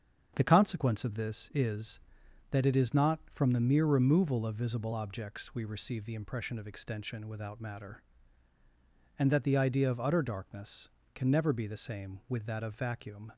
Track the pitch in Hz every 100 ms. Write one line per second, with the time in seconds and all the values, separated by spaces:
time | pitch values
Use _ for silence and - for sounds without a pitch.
0 | _ _ _ - 131 175 208 - 131 110
1 | 123 107 110 110 - 147 120 104 110 -
2 | - - - - - 135 135 131 127 143
3 | 147 160 - - 131 123 120 143 156 139
4 | 127 165 170 123 110 107 120 113 110 113
5 | 107 107 104 - - 120 107 104 - 117
6 | 104 110 101 123 - 117 104 - - 107
7 | 101 113 110 107 104 110 110 101 98 -
8 | _ _ _ _ _ _ _ _ _ _
9 | _ - 139 147 139 135 135 131 135 123
10 | 127 170 127 98 - 101 101 - - _
11 | _ - 127 147 156 117 107 107 - 101
12 | 98 98 _ 123 110 110 110 107 123 117
13 | - 104 110